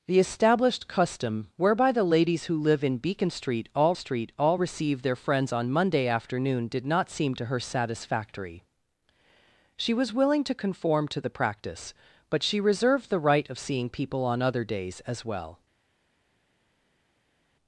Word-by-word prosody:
The 185 +1 +5
established 235 +6 +3
custom 120 - -2
whereby 220 +9 +5
the 235 -4 +2
ladies 170 -1 +3
who 165 -3 -1
live 155 -1 +3
in 130 -3 +1
Beacon 180 - -2
Street 120 -8 -5
all 155 +5 +5
Street 125 -10 -6
all 155 +5 +4
receive 155 -6 -2
their 130 -2 0
friends 135 -1 -1
on 120 +1 -1
Monday 160 -5 +2
afternoon 125 +1 -1
did 130 +2 -5
not 170 +5 +1
seem 145 -6 -2
to 120 - -6
her 125 0 -2
satisfactory. 110 -7 -5 1.1
She 235 - -1
was 235 -2 0
willing 280 +2 +3
to 260 - -2
conform 165 -8 -1
to 145 - -4
the 125 -2 -5
practice, 105 -2 -5 0.4
but 155 -2 0
she 210 0 +2
reserved 230 +6 +3
the 195 -3 +1
right 145 -2 +3
of 130 - -10
seeing 130 -3 -4
people 135 -1 -4
on 120 0 -1
other 130 -2 0
days 95 -4 -7
as 120 -1 -8
well. 90 -5 -8
145 Hz, 160 wpm, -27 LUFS, 120-180 Hz, 1.1 s, The